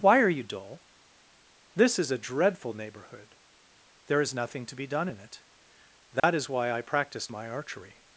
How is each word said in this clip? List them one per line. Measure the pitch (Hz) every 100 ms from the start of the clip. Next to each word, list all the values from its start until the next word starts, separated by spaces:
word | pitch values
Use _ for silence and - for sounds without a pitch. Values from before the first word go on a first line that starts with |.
"Why | 196 254
are | 214
you | 151
dull?" | 110 101 98 139 _ _ _ _ _ _ _ _ _
"This | 170 247 -
is | 143
a | 127
dreadful | 107 131 180 180 123
neighborhood. | 110 107 104 - 110 104 - _ _ _ _ _ _ -
There | 147
is | 135
nothing | 131 117 135
to | 120
be | 127 135
done | 143 180
in | 107
it. | 104 - _ _ _ _ - _ _
That | 120 156
is | 165 131
why | 127 120
I | 117
practiced | - 147 139 113 -
my | 110 113
archery." | 123 156 - 95 - _